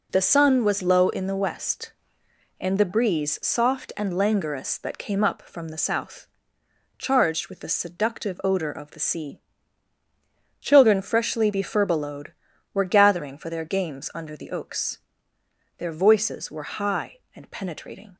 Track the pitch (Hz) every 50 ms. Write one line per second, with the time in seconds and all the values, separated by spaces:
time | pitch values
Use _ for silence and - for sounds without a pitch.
0 | _ _ - 190 - - - 277 294 285 262 254 226 208 202 - 185 175 180 180
1 | 185 185 - 190 185 190 196 196 196 170 - - - - - _ - - _ _
2 | _ _ _ _ _ _ _ _ _ _ _ _ - 190 196 190 208 175 175 220
3 | 247 220 175 156 147 143 - - - - - 240 233 247 269 262 - - - -
4 | 208 196 175 180 196 214 220 202 160 151 147 131 190 - - - - - - -
5 | - - 202 196 214 180 - - - - - 170 165 160 156 156 - - 175 143
6 | - - - - - _ _ _ _ _ _ _ _ _ _ _ _ _ _ _
7 | - - 269 262 196 160 160 - - - 180 _ - 160 - - - 175 175 -
8 | 208 233 226 - - 208 180 - - 190 190 180 160 151 - - 147 _ - -
9 | - - - 170 156 143 - _ _ _ _ _ _ _ _ _ _ _ _ _
10 | _ _ _ _ _ _ _ _ _ _ _ _ - - 294 285 254 220 208 190
11 | - - - 226 220 - - 233 220 214 185 190 190 - - 214 202 175 170 156
12 | 147 143 147 143 143 - _ _ _ _ _ _ _ _ _ 196 190 180 220 202
13 | 202 208 190 175 151 135 139 147 - 165 165 165 160 160 - 190 185 160 139 139
14 | 156 - - 170 165 151 151 151 - - - 170 - _ - - - - - _
15 | _ _ _ _ _ _ _ _ _ _ _ _ _ _ _ _ - 170 156 156
16 | 185 208 220 208 - - - - - - 151 156 147 - - - 202 208 196 165
17 | 127 - - _ _ _ _ 196 185 _ - - 196 185 156 - - - 117 -
18 | - - 180